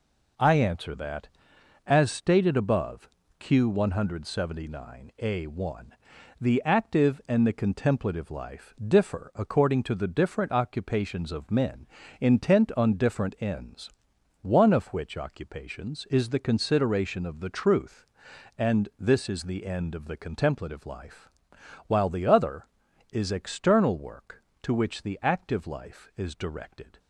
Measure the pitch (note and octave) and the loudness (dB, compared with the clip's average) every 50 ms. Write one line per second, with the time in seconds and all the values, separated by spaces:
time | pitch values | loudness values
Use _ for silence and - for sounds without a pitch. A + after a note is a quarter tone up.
0 | _ _ _ _ _ _ _ - B2 D3+ D#3+ D3+ B2 F#2+ E2+ - - - D#2 - | _ _ _ _ _ _ _ 2 4 4 6 6 4 2 0 -4 -6 -10 -8 -8
1 | D2+ D2 D2 D2 - - _ _ _ _ _ _ _ _ _ _ _ - C#3 D#3 | -8 -8 -8 -8 -10 -14 _ _ _ _ _ _ _ _ _ _ _ 2 4 4
2 | D3+ A#2 - - _ - F3 F#3+ F#3 F3+ C#3+ B2+ G#2 G2 A2+ F#2 C2+ B1 - - | 4 2 -2 -4 _ 2 4 4 4 2 0 0 2 2 0 0 0 -4 -10 -16
3 | - _ _ _ _ _ _ _ - - C#3 C3 B2 A#2 G2+ G2+ G#2 G2+ F2+ G#2+ | -20 _ _ _ _ _ _ _ 0 4 4 4 6 4 2 2 0 2 0 0
4 | G#2+ F2+ F2 E2 D2+ - - A2 F2+ E2 E2 D#2+ D#2+ D#2 D2+ C#2+ B1 A#1+ B1 B1+ | -2 -2 -4 -6 -10 -6 -4 -4 -4 -4 -4 -8 -8 -10 -10 -12 -12 -14 -18 -18
5 | C#2 - _ - A#2+ A2 G2+ F2+ D#2+ D2+ D2 F2 F#2 E2+ B1+ A1+ B1 - - _ | -20 -20 _ -8 -6 -4 -4 -4 -6 -8 -6 -6 -6 -6 -6 -10 -16 -20 -20 _
6 | _ _ - - - - - _ A#2+ A#2+ A#2+ B2+ - D3+ F3+ A3 - _ - D#3+ | _ _ -20 -20 -20 -20 -14 _ 0 2 2 2 2 2 2 2 0 _ 2 2
7 | C#3+ C#3+ C#3 - - - B2 A#2 A#2 A2+ A2 - G#2 G2+ F#2 - - C#3+ C#3 B2 | 4 2 2 -2 -6 -2 2 4 4 2 2 0 -2 -2 -2 0 2 2 2 2
8 | - G#2 E2+ E2+ D#2 - D#2 C#2+ B1 B1 C2+ - - - _ - G#2+ G#2+ D3+ G#3 | 0 -4 -4 -4 -8 -8 -10 -10 -10 -12 -14 -18 -20 -20 _ -12 -2 4 4 4
9 | G3 - - - - - _ - G#2+ _ - D3+ C#3+ C#3 C3+ C3 A#2 - A#2+ F2+ | 4 4 -8 -12 -12 -12 _ -8 -8 _ 2 4 4 4 2 0 0 -2 -2 -2
10 | G2+ F#2 F2 - F3+ F#3 - - G3 - A#2+ B2 B2 - - A#2+ G2+ - A#2 G#2+ | -2 -2 0 0 0 0 0 -4 -4 0 0 -2 -2 -2 -6 -10 -6 -2 -2 -2
11 | G2+ - - F2+ E2+ D#2 E2 D2+ D2 - G#2+ B2+ C3 - - B1+ - _ - - | -2 -2 -4 -6 -6 -6 -8 -10 -6 -2 0 0 0 0 -4 -12 -20 _ -20 -20
12 | - - - _ - B2 B2 A#2 - - F#3 G#3 A3 - - B2+ A#2 A2+ G#2 F2+ | -20 -20 -10 _ 4 4 4 4 6 4 4 4 4 2 2 2 2 2 2 2
13 | B2 A#2 - - G2 F#2+ - _ A2+ G#2 F2 C2 A#1+ A#1 A#1 - - - _ _ | 2 0 0 0 -4 -4 -4 _ -6 -6 -6 -6 -10 -16 -16 -18 -20 -20 _ _
14 | _ _ _ _ _ _ _ _ - F#2 A2 E3 A3 A3 F3+ A#2 - - - F2 | _ _ _ _ _ _ _ _ -4 2 4 6 6 6 4 2 0 -2 -6 -8
15 | D2 - - - C#2 - _ - - - - - C2+ - - - F2 A2+ D3+ - | -6 -6 -8 -10 -10 -10 _ -14 -16 -12 -12 -14 -12 -12 -14 -10 -10 -10 -10 -12
16 | - - C3+ C3 A#2+ A#2 C3+ C3 - - A#2 G#2+ - - D3+ D3 C#3 A#2 G#2+ G2 | -6 0 0 0 0 0 -4 -4 0 0 0 0 2 0 2 2 2 2 0 0
17 | G2 - - F#2+ F2+ F2 D#2 D#2 F#2 F#2+ - - - G3 G3 C3 - - - - | -2 -2 -4 -6 -6 -6 -6 -8 -10 -8 -8 0 2 2 2 2 0 -6 -18 -20
18 | _ _ _ _ - - - - - - _ - A2+ A#2 A2+ G#2+ G2+ - _ _ | _ _ _ _ -20 -20 -20 -20 -20 -20 _ -2 0 2 2 2 2 0 _ _
19 | F#2 G#2 C3 C3 - - G2+ E2+ D#2+ F2+ F#2 F#2+ - - F#2 F2+ F2 E2 D#2+ E2 | 2 2 2 2 2 -6 -6 -6 -6 -6 -8 -6 -6 -6 -4 -4 -4 -4 -6 -8
20 | D2+ D#2 D#2+ - - E2 E2 - C#3 D3+ C#3+ - - D#2 D2+ D2 - D2 C2 B1+ | -10 -10 -12 -10 -10 -12 -4 0 0 0 0 -2 -6 -10 -10 -12 -12 -14 -14 -14
21 | C2+ D#2 - - - _ _ _ _ _ - - - - - - - _ A2 G#2+ | -16 -20 -20 -20 -20 _ _ _ _ _ -20 -20 -20 -20 -20 -20 -4 _ 2 2
22 | G2+ F2+ E2+ F#2 F2+ G#2+ G3+ A3 - D2 C#2 E2 - _ _ _ _ _ _ _ | 2 2 0 -2 4 4 4 4 4 -2 -8 -12 -18 _ _ _ _ _ _ _
23 | _ _ - A2+ G#2 F2+ G2 F2+ - - - - - F3+ G#3 A3+ G3 C3 F#2 D2+ | _ _ -4 -4 -2 -2 -4 -6 -6 -10 -14 -2 2 4 6 6 4 2 0 -2
24 | C#2 B1 A1+ A1 _ _ - - _ _ _ _ - - A#2+ A2+ A2+ G#2 - - | -6 -14 -16 -18 _ _ -20 -20 _ _ _ _ -2 0 2 2 0 0 -2 -8
25 | _ G#2 F#2+ - - C#3 F3 - _ - C3+ F#2+ - E2 D2 C2 B1 - - - | _ -6 -6 -2 0 0 0 -2 _ -4 -4 -4 -4 -6 -10 -10 -12 -16 -20 -20
26 | - - _ - G2 F2 D#2 _ - E2+ D2+ C#2 B1 - _ - - - _ _ | -20 -18 _ -8 -8 -8 -6 _ -8 -8 -8 -10 -14 -14 _ -20 -20 -20 _ _
27 | _ | _